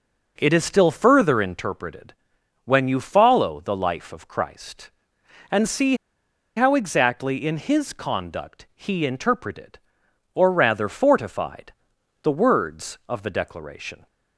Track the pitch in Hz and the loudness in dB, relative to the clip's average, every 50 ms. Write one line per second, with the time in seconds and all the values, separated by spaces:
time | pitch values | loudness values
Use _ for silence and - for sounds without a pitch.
0 | _ _ _ _ _ _ _ - - 147 160 170 - - - 202 185 165 - - | _ _ _ _ _ _ _ -2 0 2 2 2 0 2 2 4 4 4 2 4
1 | - 233 277 277 220 156 131 110 101 92 87 - - 104 90 _ 90 82 - - | 4 6 6 6 6 4 2 2 0 -2 -4 -6 -8 -8 -8 _ -10 -12 -12 -14
2 | - - _ _ _ _ _ _ _ _ _ _ _ 117 131 135 131 131 131 135 | -20 -20 _ _ _ _ _ _ _ _ _ _ _ 0 0 2 2 0 -2 -4
3 | - - - 202 214 247 254 214 117 85 76 73 87 110 101 95 95 87 85 80 | -4 0 4 4 6 6 4 2 0 -2 -4 -8 -6 -6 -4 -2 -2 -4 -4 -4
4 | - - 98 95 - _ - - 90 71 - - - - - - - - _ _ | -10 -16 -18 -18 -18 _ -6 -6 -6 -6 -8 -20 -20 -20 -20 -20 -20 -20 _ _
5 | _ _ _ _ _ _ - - - _ - 202 220 - - - 277 269 262 - | _ _ _ _ _ _ -20 -20 -10 _ -2 -2 -2 -2 -2 -2 0 -2 -2 -4
6 | _ _ _ _ _ _ _ _ _ _ _ 220 254 269 285 285 214 160 - 160 | _ _ _ _ _ _ _ _ _ _ _ 0 0 2 2 0 -2 -2 0 2
7 | 127 123 123 _ 131 135 135 131 123 156 160 151 - - 190 208 185 - - - | 2 2 0 _ -4 -4 -4 -4 -4 -4 -6 -6 -2 -2 -2 -2 -2 -4 -12 -10
8 | - 147 120 98 90 85 85 90 73 - _ _ - _ _ _ - - 196 175 | -6 -4 -4 -4 -6 -6 -10 -10 -10 -10 _ _ -20 _ _ _ -8 -6 -4 -2
9 | 151 131 127 131 - 240 247 - - 104 82 78 - - - _ _ _ _ _ | -2 -4 -4 -2 -2 -2 -2 -2 -6 -12 -12 -12 -18 -20 -20 _ _ _ _ _
10 | _ _ _ _ _ _ _ 160 185 185 185 170 139 117 110 101 107 101 - - | _ _ _ _ _ _ _ 2 2 4 6 4 4 4 4 0 -2 -6 -2 2
11 | 254 285 277 - 117 95 - - 85 71 71 - _ - _ _ _ _ _ _ | 4 4 4 4 2 -6 -6 -6 -8 -8 -8 -16 _ -20 _ _ _ _ _ _
12 | _ _ _ _ - 156 139 151 214 254 208 127 90 78 78 78 - - - _ | _ _ _ _ -2 -2 0 2 2 2 2 2 0 -4 -8 -14 -16 -16 -16 _
13 | _ - 120 104 98 107 87 95 87 - - 85 76 73 71 - - - - - | _ -10 -10 -8 -8 -6 -4 -4 -6 -6 -10 -16 -16 -16 -16 -14 -16 -16 -16 -16
14 | 76 _ _ _ _ _ _ | -20 _ _ _ _ _ _